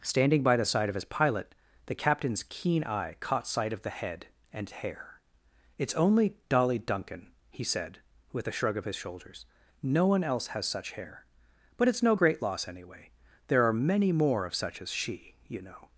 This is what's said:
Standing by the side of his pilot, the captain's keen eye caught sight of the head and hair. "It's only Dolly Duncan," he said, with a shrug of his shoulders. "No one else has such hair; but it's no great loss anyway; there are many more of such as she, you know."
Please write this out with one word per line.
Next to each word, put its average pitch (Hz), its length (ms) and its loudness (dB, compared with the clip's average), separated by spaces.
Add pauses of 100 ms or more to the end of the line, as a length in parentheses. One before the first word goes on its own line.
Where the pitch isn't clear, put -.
Standing 139 400 2
by 127 160 6
the 113 80 2
side 107 240 0
of 98 60 -6
his 92 100 -4
pilot, 127 480 0 (320)
the 127 100 -4
captain's 143 480 0
keen 165 400 0
eye 95 360 -4
caught - 280 -2
sight 110 240 -2
of 107 120 -6
the 104 80 -6
head 87 360 -8 (240)
and 104 160 -8
hair. - 540 -10 (560)
"It's - 160 -2
only 208 440 4 (120)
Dolly 127 300 4
Duncan," 98 540 -6 (180)
he - 120 -8
said, 87 360 -6 (340)
with 127 140 -4
a 113 40 -4
shrug 107 260 0
of 95 80 -4
his 98 100 -4
shoulders. - 500 -12 (380)
"No 151 240 2
one 196 160 2
else 131 240 -2
has 104 180 -4
such - 280 -6
hair; - 340 -12 (500)
but 240 100 4
it's 240 160 2
no 233 120 6
great 170 280 4
loss 95 280 -4
anyway; 90 420 -16 (380)
there 127 180 6
are 113 60 4
many 185 400 2
more 139 320 2
of 87 100 -6
such - 260 -6
as 90 100 -10
she, - 440 -8 (140)
you 104 120 -8
know." - 260 -18 (100)